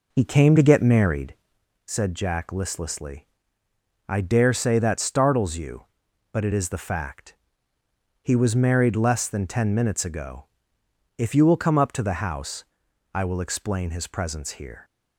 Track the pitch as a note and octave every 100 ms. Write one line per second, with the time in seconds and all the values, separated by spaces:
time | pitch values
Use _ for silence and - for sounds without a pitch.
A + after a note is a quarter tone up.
0 | _ - A#2 D3 D3 D#3 C#3+ - A#2+ A#2
1 | G2 C#2+ C2+ - _ _ _ _ - -
2 | G2+ E2+ F#2+ E2+ - F#2 F#2+ - D#2+ -
3 | D2 C#2+ _ _ _ _ _ _ _ _
4 | - G2 F2+ A#2 B2 A#2+ B2+ A2+ A2 G2
5 | - C#3 C3+ B2+ F#2+ D#2+ C#2+ A#1+ _ _
6 | _ _ _ A2 G#2 G2+ F2+ F#2 - F2
7 | C#2 - - _ _ _ _ _ _ _
8 | _ _ - A#2+ A#2+ A#2 B2+ B2+ B2 G#2
9 | A#2 A#2+ - G#2+ F#2+ B2+ G#2+ G#2+ A#2 F2+
10 | F2+ D#2 C2+ B1+ _ _ _ _ _ _
11 | _ - A#2 C#3+ D#3 E3 E3+ D3+ C#3+ -
12 | G2+ E2+ G2+ D2 C#2 - _ _ _ _
13 | _ F#2+ F#2 F2+ F2 - G#2+ F#2+ F2+ E2+
14 | - - E2+ D#2 D2 - C#2 A1 _ _
15 | _